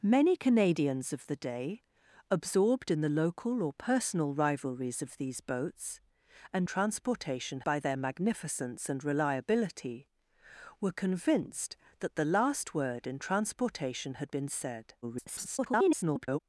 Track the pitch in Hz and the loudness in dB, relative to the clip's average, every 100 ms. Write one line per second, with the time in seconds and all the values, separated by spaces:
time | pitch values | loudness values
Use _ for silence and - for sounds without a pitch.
0 | 202 262 320 359 262 226 190 170 143 131 | 6 6 6 4 6 6 6 6 2 2
1 | 127 143 - 143 131 120 131 214 _ _ | -2 -6 -4 -6 -4 -4 -6 -8 _ _
2 | _ - _ 185 - 196 208 254 - 156 | _ -20 _ -2 2 4 4 4 2 2
3 | 151 147 165 - 233 247 160 - - 254 | 2 2 2 0 -4 -2 -2 -2 0 0
4 | - 175 147 143 147 143 135 127 127 - | 2 0 0 2 2 2 -4 -4 -4 -4
5 | 143 - 135 123 - 127 156 - - - | -8 -6 -6 -6 -4 -4 -4 -6 -12 -12
6 | _ _ _ - - 190 180 - 208 - | _ _ _ -20 -4 -2 0 0 -2 -2
7 | - 233 - 127 - 135 156 147 139 135 | -4 -4 -2 -4 -4 -4 0 0 0 0
8 | 131 131 202 - 156 - 123 123 - 139 | -2 0 0 0 -6 -4 -4 -6 -4 -4
9 | 143 143 147 135 127 226 196 - 127 120 | 0 2 2 0 2 0 0 -4 -10 -10
10 | - _ _ _ - - - - 196 - | -14 _ _ _ -20 -20 -20 -4 -4 -2
11 | 190 185 311 294 - - - - _ _ | -2 0 2 2 2 -8 -10 -12 _ _
12 | 185 - 151 190 262 285 - 160 135 120 | -4 0 2 4 4 0 -4 -2 0 -2
13 | 127 139 - 196 214 - 247 - 131 123 | -6 -8 -2 0 0 -2 -4 -2 -6 -4
14 | 139 131 139 139 139 - 139 113 - - | -8 -6 -4 -4 -4 -4 -6 -8 -12 -10
15 | 120 120 - - - - 247 311 381 302 | -6 -6 -8 -12 -8 -4 0 4 4 4
16 | 165 139 - 139 | 0 0 -2 -4